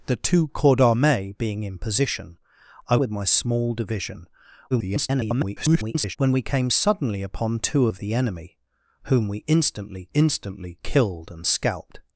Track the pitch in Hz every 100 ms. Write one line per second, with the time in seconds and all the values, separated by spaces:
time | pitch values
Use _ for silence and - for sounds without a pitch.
0 | - 123 - 175 156 - 143 127 123 117
1 | 147 117 98 98 113 104 104 95 110 101
2 | 135 - 85 85 _ _ - - - 120
3 | 127 104 101 - 120 120 120 113 101 107
4 | - - 85 _ - - _ 127 90 101
5 | - 135 113 123 98 - 151 160 110 156
6 | 131 - 135 131 - 135 127 - 202 208
7 | 127 101 98 - 113 113 - 143 120 95
8 | 104 113 127 87 85 _ _ _ _ _
9 | - 131 104 104 - 160 156 - 98 92
10 | 90 147 156 - 101 - 90 85 - 143
11 | 107 85 82 82 85 - 123 90 - -
12 | _